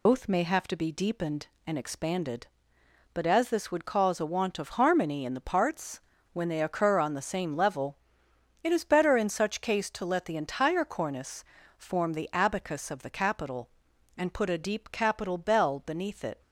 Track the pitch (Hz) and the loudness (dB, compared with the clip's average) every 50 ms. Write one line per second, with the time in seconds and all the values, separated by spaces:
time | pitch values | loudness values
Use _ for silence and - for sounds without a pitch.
0 | _ 208 254 254 - - 190 175 175 165 190 185 - - 185 165 165 160 151 - | _ 4 4 4 0 -2 0 0 2 2 0 0 0 -2 -4 -4 -4 -4 -2 -2
1 | 185 208 226 _ 180 151 147 147 - _ _ _ _ - - 139 120 - - _ | -2 -2 -2 _ -4 -4 -4 -6 -8 _ _ _ _ -6 -6 -6 -6 -8 -8 _
2 | - 160 170 185 165 135 117 117 - _ _ _ _ _ _ _ _ _ _ _ | -4 -2 -2 -2 -2 -4 -6 -8 -10 _ _ _ _ _ _ _ _ _ _ _
3 | _ _ _ 170 160 165 180 226 254 - 240 208 - - 180 170 - - - 208 | _ _ _ -2 2 4 4 4 4 2 -2 -2 -2 -4 -6 -6 -6 -2 2 4
4 | 190 185 175 - 165 151 175 185 190 185 - - 147 - - - 247 302 359 311 | 4 4 2 0 -4 -2 0 0 0 -2 -2 -8 -10 -6 0 4 4 6 6 4
5 | 196 147 143 143 135 123 127 127 _ - - 180 214 294 320 - - - - - | 4 2 -2 -4 -4 -4 -6 -6 _ 0 2 2 2 2 0 -6 -12 -14 -14 -16
6 | _ _ _ _ _ _ _ 175 170 170 165 156 156 156 - - 208 208 202 180 | _ _ _ _ _ _ _ -4 -4 -2 0 0 -2 -2 0 2 2 4 4 4
7 | 151 151 147 139 135 - - 185 180 165 143 151 190 208 180 147 135 143 147 _ | 2 0 -2 -6 -6 -6 -4 -4 -4 -4 0 2 2 2 2 0 -4 -4 -6 _
8 | _ _ _ _ _ _ _ _ _ _ _ _ - 330 349 320 - _ 294 302 | _ _ _ _ _ _ _ _ _ _ _ _ -2 0 0 0 4 _ 6 6
9 | 311 302 269 233 214 208 - - 214 208 - - - - 208 202 190 - - - | 8 6 6 4 4 0 2 0 0 0 0 -4 -2 0 0 0 -2 -4 -8 -8
10 | 190 175 185 180 - - 160 156 156 - - - 262 285 359 359 302 - - - | -4 -2 -2 -2 -2 -4 -6 -6 -6 -6 -2 2 2 2 4 2 0 -2 -2 -4
11 | 165 147 139 127 135 - - - - _ - - - - _ _ - - 185 180 | -4 -2 -4 -6 -8 -10 -14 -16 -18 _ -20 -20 -20 -20 _ _ -10 -4 0 0
12 | 170 165 160 156 156 - - 180 190 208 208 185 _ - 160 143 - - 151 131 | 0 0 -2 -4 -6 -4 0 0 2 2 0 -2 _ -6 -8 -8 -6 -8 -10 -10
13 | - 131 - - 196 196 214 - 160 135 127 123 120 _ _ _ _ _ _ _ | -10 -12 -4 -2 0 0 0 -2 -6 -6 -6 -8 -10 _ _ _ _ _ _ _
14 | _ _ _ - 180 175 _ - 214 185 175 165 151 190 208 220 _ - - - | _ _ _ -6 -6 -6 _ -2 -2 -2 -2 -2 -2 -4 -6 -6 _ -12 -6 -2
15 | 226 220 214 - 214 190 180 175 165 208 220 220 185 143 139 139 _ - 156 165 | 0 0 0 -2 -4 -4 -4 -4 0 2 4 4 4 2 0 -4 _ -8 -6 -6
16 | 190 202 202 - - 113 - _ _ _ | -6 -6 -8 -8 -8 -8 -8 _ _ _